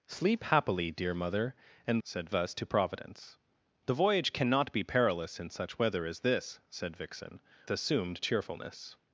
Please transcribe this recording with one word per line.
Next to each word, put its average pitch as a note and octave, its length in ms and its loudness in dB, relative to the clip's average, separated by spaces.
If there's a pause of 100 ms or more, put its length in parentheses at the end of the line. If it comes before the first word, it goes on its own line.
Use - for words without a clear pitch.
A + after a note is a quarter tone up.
"Sleep G#3+ 360 0
happily, F2+ 480 2
dear F2+ 220 -2
mother, F#2 420 0 (320)
and A2+ 160 2
said - 300 -6
us F2+ 220 2
to A2 100 -4
Providence. - 720 -2 (480)
The B2+ 80 2
voyage F#3 380 2
cannot C3+ 400 2
be G2+ 120 0
perilous F2+ 560 2
in E2+ 100 -8
such - 280 -6
weather F#2+ 280 2
as E2 140 -6
this," - 400 0 (100)
said E2+ 260 -8
Vixen, - 440 -12 (300)
assumed F#2+ 520 0
cheerfulness. - 760 -4 (180)